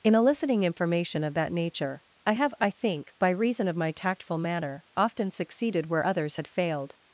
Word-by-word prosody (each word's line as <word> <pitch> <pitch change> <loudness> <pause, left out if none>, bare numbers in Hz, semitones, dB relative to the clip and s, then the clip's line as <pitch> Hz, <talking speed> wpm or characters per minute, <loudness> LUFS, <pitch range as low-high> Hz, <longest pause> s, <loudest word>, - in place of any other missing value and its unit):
In 220 0 +7
eliciting 260 -1 +4
information 170 -2 +1
of 150 -1 -3
that 160 -1 +1
nature, 170 -5 -3 0.2
I 210 - +5
have, 285 +6 +2
I - - +4
think, 190 - -3
by 185 -1 +6
reason 225 +2 +1
of 175 - -1
my 160 -2 0
tactful 185 0 -3
manner, 165 -4 -3
often 215 +1 +2
succeeded 180 -1 -3
where 165 0 +1
others 170 -5 0
had 160 -3 -7
failed. 155 -6 -2
175 Hz, 185 wpm, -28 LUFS, 160-210 Hz, 0.2 s, In